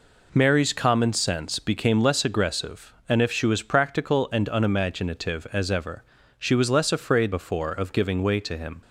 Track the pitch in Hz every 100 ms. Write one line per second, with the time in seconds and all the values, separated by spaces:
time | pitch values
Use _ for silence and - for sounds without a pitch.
0 | _ _ _ 135 135 147 139 - 127 117
1 | 117 110 - 85 80 - - 101 117 110
2 | 123 143 131 104 87 - 117 92 - -
3 | - 117 117 - 113 107 - 139 143 -
4 | 147 143 127 113 101 113 107 98 92 -
5 | 90 80 - 82 - 101 92 92 82 85
6 | _ _ _ _ - 123 123 139 160 156
7 | - 120 113 92 - 85 80 87 95 -
8 | 95 92 98 104 - 80 80 80 _